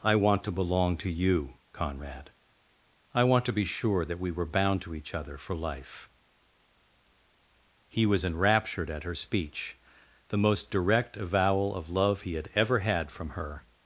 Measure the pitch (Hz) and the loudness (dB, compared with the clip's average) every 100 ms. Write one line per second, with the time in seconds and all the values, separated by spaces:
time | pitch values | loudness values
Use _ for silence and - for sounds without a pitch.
0 | 107 107 101 101 - 90 90 90 90 82 | 4 4 4 4 0 -2 0 2 2 0
1 | 95 82 92 87 67 - _ - 78 69 | -4 0 2 2 0 -14 _ -6 -6 -4
2 | 71 69 - _ _ _ _ _ _ _ | -12 -14 -16 _ _ _ _ _ _ _
3 | _ 123 127 127 120 107 95 - 113 95 | _ 2 4 4 2 -2 -2 -2 0 0
4 | 78 87 90 85 85 92 98 95 85 80 | 0 -2 -4 -2 -2 2 2 0 -2 -10
5 | - 82 71 71 - 85 80 71 67 - | -6 -8 -8 -12 -6 -4 -4 -6 -12 -18
6 | - _ _ _ _ _ _ _ _ _ | -20 _ _ _ _ _ _ _ _ _
7 | _ _ _ _ _ _ _ _ _ - | _ _ _ _ _ _ _ _ _ 0
8 | 110 98 85 82 98 110 - - 80 76 | 2 2 0 2 4 4 0 -6 -6 -6
9 | 85 85 - 104 76 - - - _ - | -6 -8 -2 -2 -2 -8 -12 -14 _ -20
10 | _ _ _ 104 107 104 - 101 90 113 | _ _ _ 2 2 2 0 0 2 2
11 | 120 101 95 98 95 98 101 95 80 92 | 0 -8 0 2 4 2 0 -4 -4 2
12 | 101 101 92 80 78 104 113 123 98 87 | 2 0 -4 -6 -2 0 2 2 2 0
13 | 78 - 80 - 76 73 _ _ | -2 -8 -8 -6 -8 -10 _ _